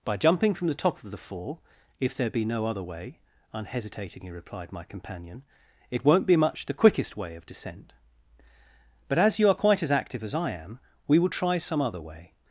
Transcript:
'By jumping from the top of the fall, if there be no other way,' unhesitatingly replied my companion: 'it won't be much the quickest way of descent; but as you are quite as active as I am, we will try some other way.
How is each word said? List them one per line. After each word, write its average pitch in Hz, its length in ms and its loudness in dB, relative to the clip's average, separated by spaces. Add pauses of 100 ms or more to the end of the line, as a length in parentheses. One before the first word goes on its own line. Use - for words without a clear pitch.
'By 104 140 -2
jumping 180 360 4
from 175 140 -2
the 147 60 0
top - 300 -2
of 104 80 -12
the 98 60 -8
fall, 101 440 -10 (380)
if 127 160 -2
there 120 140 -2
be 110 140 -2
no 110 220 -2
other 107 160 -4
way,' 87 380 -10 (340)
unhesitatingly 104 760 -8
replied 87 400 -12
my 87 120 -10
companion: 90 600 -12 (460)
'it 120 140 -4
won't 160 220 6
be 180 100 6
much 156 300 0
the - 80 -6
quickest - 420 4
way 87 200 -8
of 85 100 -16
descent; - 480 -14 (1120)
but 139 120 2
as 208 200 4
you 214 80 8
are 190 80 6
quite 208 280 2
as 139 80 0
active 123 320 -2
as 107 100 -6
I 160 180 -2
am, 85 280 -10 (280)
we 156 120 8
will 175 100 4
try 180 280 0
some 160 240 -2
other 95 200 -2
way. 78 320 -14 (160)